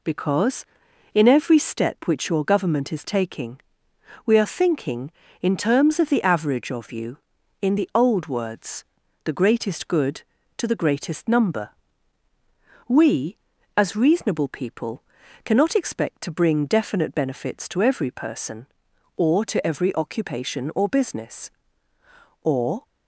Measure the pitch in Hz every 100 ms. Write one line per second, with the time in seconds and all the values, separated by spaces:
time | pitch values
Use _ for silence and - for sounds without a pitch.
0 | - 147 - 143 226 - - _ _ _
1 | _ 208 220 285 - 311 - - 156 -
2 | - 151 - 160 147 202 185 147 135 156
3 | - 202 185 - 117 127 _ _ _ _
4 | _ - - 214 214 - 359 320 - 120
5 | 135 _ _ _ 185 190 220 247 302 311
6 | 320 269 185 170 151 127 - 123 - 113
7 | 113 139 _ _ _ _ 196 196 - 226
8 | 254 202 156 123 113 113 - - _ _
9 | _ _ - 143 196 233 208 170 - 165
10 | 135 156 _ _ _ - 220 226 160 143
11 | - 151 - 240 208 110 104 _ _ _
12 | _ _ _ _ _ _ _ _ - 262
13 | 320 151 147 - _ _ _ - 196 208
14 | 262 339 - 160 139 - 117 - 113 120
15 | _ _ - - - 226 320 403 - -
16 | 151 _ - 160 170 151 147 220 214 185
17 | 156 - 135 127 131 - - 180 233 262
18 | 127 - 117 113 - 110 127 _ _ _
19 | _ - 165 175 220 208 170 147 180 -
20 | 151 - 202 123 127 135 135 - 202 277
21 | - 110 113 - - _ _ _ _ _
22 | _ - _ _ 165 135 120 214 _ _